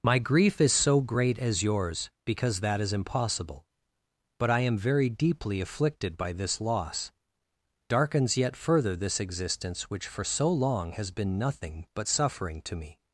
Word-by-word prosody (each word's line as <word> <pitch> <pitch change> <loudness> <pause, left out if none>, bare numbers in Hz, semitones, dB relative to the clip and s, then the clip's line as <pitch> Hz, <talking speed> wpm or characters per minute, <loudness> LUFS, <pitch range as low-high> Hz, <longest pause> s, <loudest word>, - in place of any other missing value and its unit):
My 120 +1 +6
grief 160 - +4
is 145 -7 +6
so 140 -1 +6
great 125 0 +1
as 115 -6 0
yours, 100 -6 -1 0.2
because 115 -3 -1
that 105 -1 0
is 105 -1 -1
impossible; 105 +2 -3 0.7
but 120 - +1
I 120 0 +4
am 120 -3 +1
very 130 +5 +2
deeply 115 - -1
afflicted 100 - -2
by 90 0 -4
this 95 0 -2
loss, 110 -8 -3 0.8
darkens 150 -5 +2
yet 130 -1 +1
further 155 - +2
this 100 +1 -1
existence 90 -1 -4
which - - -6
for - - -7
so 150 +4 +2
long 130 - 0
has 105 -2 -6
been 95 -1 -3
nothing 90 - -5
but 110 0 -6
suffering 95 - 0
to - - -8
me. 80 -1 -13
110 Hz, 165 wpm, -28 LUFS, 95-130 Hz, 0.8 s, My